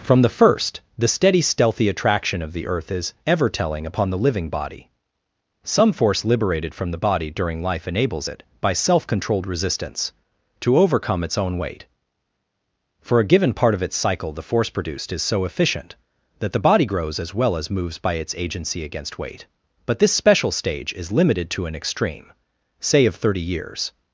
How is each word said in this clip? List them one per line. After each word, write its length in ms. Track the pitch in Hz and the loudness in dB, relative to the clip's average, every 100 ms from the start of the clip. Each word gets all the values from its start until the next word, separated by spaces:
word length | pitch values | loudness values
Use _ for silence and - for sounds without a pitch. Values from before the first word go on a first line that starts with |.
From 220 | - 127 | 6 6
the 60 | 120 | 6
first, 520 | - 220 - - - _ - | 6 4 4 -4 -10 _ -2
the 100 | 113 | -2
steady, 340 | - 185 185 | 4 4 4
stealthy 460 | - - 117 - 107 | 0 2 2 4 0
attraction 540 | 92 113 104 - 95 | 2 2 2 -2 -4
of 120 | 80 | -6
the 120 | 87 | -6
earth 260 | 85 87 - | -4 -4 -4
is 220 | 92 87 _ - | -6 -6 _ -2
ever 240 | 170 120 | 2 2
telling 340 | - 82 78 | 0 -4 -4
upon 240 | 78 98 98 | -4 -2 0
the 80 | 92 | 2
living 320 | 127 110 80 | 0 0 -4
body. 400 | 76 71 - - _ _ _ _ _ _ _ | -6 -8 -12 -20 _ _ _ _ _ _ _
Some 300 | - - 220 | -4 2 2
force 320 | - 110 95 | 4 2 2
liberated 480 | 107 117 104 82 80 | 0 2 2 0 -4
from 160 | - 90 | -6 -6
the 80 | 85 | -2
body 320 | 107 90 78 | 0 0 -2
during 320 | 78 87 80 | -4 -4 -2
life 260 | 90 85 - | -4 -4 -4
enables 400 | 90 127 78 | -2 -2 -4
it, 180 | 71 71 _ _ | -8 -12 _ _
by 100 | 101 | -2
self 340 | 92 - 175 | 0 2 0
controlled 400 | - 104 - 101 | 2 -4 0 -2
resistance, 680 | 90 87 92 - 73 - - _ _ _ _ _ | -2 -4 -4 -4 -6 -8 -10 _ _ _ _ _
to 160 | 120 135 | 2 4
overcome 440 | 190 127 - 90 | 4 2 0 -2
its 160 | 82 - | -2 -2
own 200 | 95 87 | -2 -2
weight. 280 | 78 - - _ _ _ _ _ _ _ _ _ _ _ | -6 -8 -20 _ _ _ _ _ _ _ _ _ _ _
For 180 | - 120 | 2 2
a 80 | 101 | 6
given 260 | 185 165 | 4 4
part 200 | 107 120 | 2 2
of 100 | 98 | 2
its 140 | 90 - | -2 -2
cycle 340 | 107 92 82 | -2 -2 -4
the 100 | 76 | -8
force 280 | - 117 110 | -2 -2 0
produced 420 | - 80 69 - | -4 -6 -8 -8
is 100 | 90 | -6
so 220 | - 107 | -2 -2
efficient, 540 | 92 - 170 - - - _ _ _ _ | -2 0 -2 -2 -10 -20 _ _ _ _
that 140 | 101 | -4
the 100 | 113 | 2
body 220 | 139 208 | 4 4
grows 340 | 120 92 78 76 | 2 0 -2 -6
as 140 | 87 | -6
well 240 | 101 123 85 | 0 0 0
as 120 | 78 | -2
moves 280 | 98 87 82 | -2 -4 -4
by 160 | 92 | -4
its 200 | 82 78 | -2 -6
agency 500 | 87 87 90 80 90 | -6 -6 -4 -6 -8
against 340 | 76 76 71 - | -8 -8 -10 -10
weight; 280 | 71 - - _ _ _ | -10 -12 -20 _ _ _
but 140 | - 117 | -6 2
this 140 | 208 | 2
special 380 | - - 104 104 | 4 4 4 2
stage 420 | - - 73 71 | -2 -4 -4 -8
is 180 | - 85 | -10 -2
limited 380 | 113 180 92 85 | 2 4 2 -2
to 160 | - | -4
an 100 | 85 | -4
extreme, 560 | 80 - - 101 73 - _ _ _ _ _ | -6 -8 -4 -4 -6 -20 _ _ _ _ _
say, 260 | - 147 | 2 4
of 100 | 117 | 4
thirty 260 | 87 113 92 | 2 -2 0
years. 500 | 85 82 - - - _ _ | -2 -4 -6 -8 -10 _ _